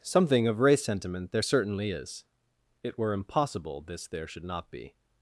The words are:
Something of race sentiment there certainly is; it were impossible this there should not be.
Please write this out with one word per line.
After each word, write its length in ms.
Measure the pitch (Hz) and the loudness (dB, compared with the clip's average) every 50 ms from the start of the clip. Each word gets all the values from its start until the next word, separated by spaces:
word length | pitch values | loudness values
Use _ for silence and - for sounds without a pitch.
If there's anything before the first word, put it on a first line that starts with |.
Something 460 | _ - - 185 185 147 131 120 113 | _ 4 4 4 6 6 6 4 4
of 120 | 117 107 107 | 4 2 4
race 240 | 127 143 147 139 - | 6 6 6 6 4
sentiment 480 | - 104 95 - 92 90 90 92 - | -2 -4 -2 -4 -6 -6 -6 -6 -2
there 120 | - 110 | -2 -2
certainly 500 | 107 - - 131 98 104 101 98 104 104 | 0 4 2 2 2 2 -2 -2 -2 -2
is; 320 | 90 73 64 - - - _ _ _ _ _ _ _ _ _ _ _ _ - | -4 -6 -8 -10 -14 -16 _ _ _ _ _ _ _ _ _ _ _ _ -10
it 140 | 123 - | -8 -4
were 160 | - 113 107 104 | -2 -2 0 0
impossible 680 | 98 95 - - 156 147 139 - 101 76 80 71 73 | -2 -4 -2 0 0 0 0 -2 -8 -8 -8 -10 -10
this 260 | 76 80 85 82 - | -10 -12 -12 -12 -10
there 200 | - - 82 80 | -8 -8 -8 -8
should 180 | - - 85 82 | -8 -10 -12 -8
not 260 | 90 90 85 - _ | -6 -6 -6 -8 _
be. 240 | - 60 58 67 _ _ _ _ _ _ | -14 -14 -14 -16 _ _ _ _ _ _